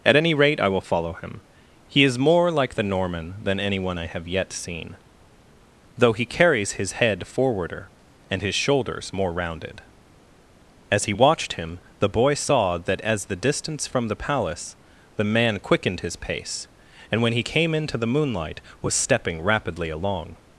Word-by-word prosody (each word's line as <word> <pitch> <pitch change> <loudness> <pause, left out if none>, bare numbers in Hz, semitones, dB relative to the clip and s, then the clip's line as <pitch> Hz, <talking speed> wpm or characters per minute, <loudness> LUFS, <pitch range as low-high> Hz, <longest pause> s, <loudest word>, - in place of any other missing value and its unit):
"At - - +8
any 160 +3 +6
rate 145 0 +5
I - - +4
will 95 -1 0
follow 85 -1 -2
him, - - -14 0.4
he 140 - +6
is 135 -3 +4
more 170 +6 +5
like 140 -5 0
the 110 - -1
Norman 90 -3 -4
than 100 -3 -2
anyone 95 -3 -2
I 85 0 -6
have 85 +1 -10
yet 95 +1 -2
seen, 85 -3 -8 1.0
though 120 -1 +6
he 120 +2 -2
carries 155 - +3
his 100 -2 -4
head 105 -7 +1
forwarder 120 -11 -3 0.4
and 95 +1 -3
his 95 -2 -1
shoulders 140 -4 0
more 95 -2 -2
rounded." 85 -2 -7 1.1
As 100 0 +3
he 105 - -1
watched 135 +10 +4
him, 85 +1 -9 0.2
the - - +2
boy - - +3
saw 85 - +2
that 95 +2 -3
as 110 -3 -1
the 100 - -5
distance 145 - -2
from 125 -3 -2
the 105 - -3
palace - - -4 0.4
the 110 - -1
man 110 0 +2
quickened - - 0
his - - -5
pace, - - -6 0.4
and 105 +3 +1
when 115 -1 +3
he 120 0 +1
came 160 +4 +2
into 155 -2 -2
the 115 - -2
moonlight 120 - -2 0.2
was - - -2
stepping 80 -1 +1
rapidly 90 -4 -1
along. 85 +3 -5
105 Hz, 175 wpm, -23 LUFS, 90-130 Hz, 1.1 s, At